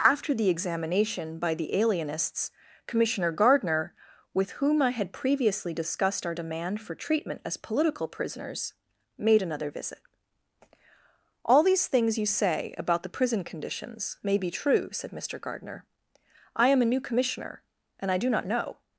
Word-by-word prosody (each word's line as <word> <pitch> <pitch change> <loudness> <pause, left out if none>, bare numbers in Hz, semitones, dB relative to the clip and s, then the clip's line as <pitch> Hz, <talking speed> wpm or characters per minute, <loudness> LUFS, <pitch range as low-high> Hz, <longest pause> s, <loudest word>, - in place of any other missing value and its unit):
After 290 +1 +5
the 220 -6 +2
examination 170 0 -1
by 165 -1 0
the 160 -1 -3
alienists, 170 -8 0 0.4
Commissioner 225 -7 +2
Gardner, 180 - +4 0.4
with 190 0 0
whom 295 +1 +2
I 260 - +5
had 210 -7 -3
previously 215 -11 0
discussed 190 +4 -1
our 170 - -2
demand 170 +4 -4
for 170 -7 -9
treatment 310 -1 -2
as - - -3
political 300 +6 0
prisoners, - - -5 0.5
made 220 0 +5
another 150 -4 -3
visit. - - -7 1.4
"All 270 +5 +8
these 375 +1 +4
things 230 -3 +2
you 210 - 0
say 200 -6 +1
about 170 0 0
the 185 - -9
prison 240 -7 +1
conditions 200 +7 -6
may 200 0 +3
be 185 -3 -3
true," 280 - +2
said - - -5
Mister - - -6
Gardner, - - -9 0.7
"I 240 +3 +6
am 270 -2 +6
a 235 0 +3
new 260 +1 +1
Commissioner, 255 0 -2 0.4
and 195 - -3
I 185 - +3
do 245 +7 +1
not 220 - +1
know. 235 +5 -2
210 Hz, 155 wpm, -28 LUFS, 170-245 Hz, 1.4 s, All